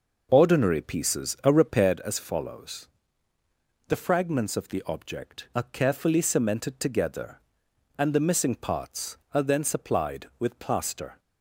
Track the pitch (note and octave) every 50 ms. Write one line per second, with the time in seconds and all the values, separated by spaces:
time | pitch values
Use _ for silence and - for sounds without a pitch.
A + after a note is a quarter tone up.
0 | _ _ _ _ _ _ C3 C3+ E3+ E3+ F3 D#3 A#2 F2+ E2 D2+ - - - E2
1 | C#2 - - C#2+ C2+ C2+ - - - C#3 D3 D#3 D3+ - - A2 G2 F#2 F2+ F2
2 | - G#2+ - - - - F#2 D#2+ D#2+ - - - - - - - - _ _ _
3 | _ _ _ _ _ _ _ _ _ _ _ _ _ _ _ _ _ _ D3+ -
4 | - - F3+ F3 F#3 E3+ D#3+ C3 A2 G2 - G#2+ - - - F#2 - - D#2+ D2+
5 | - - E2 C#2+ B1+ _ - - - _ _ A#2+ B2 _ - - C3+ C3 C#3+ -
6 | - E3+ D#3+ E3 E3 - - D3+ A#2+ G#2 G#2 A2 - D3 C3 _ - D3 A2 G#2+
7 | F2 D#2+ - - A#1 - - _ _ _ _ _ _ _ _ _ _ _ _ -
8 | C#3+ D3+ C#3+ D3 D3 E3+ F3 - - C#3 A2 _ - - E2+ D2 C2+ - _ -
9 | - - - _ _ _ - D3 C#3+ C3+ C#3+ D3 D3+ - - C#3+ _ - A#2 F2+
10 | D#2 D2 C#2 C2+ - - _ _ A#2 A#2+ - _ - - B2 F2+ - - - -
11 | D2+ - - _ _ _ _ _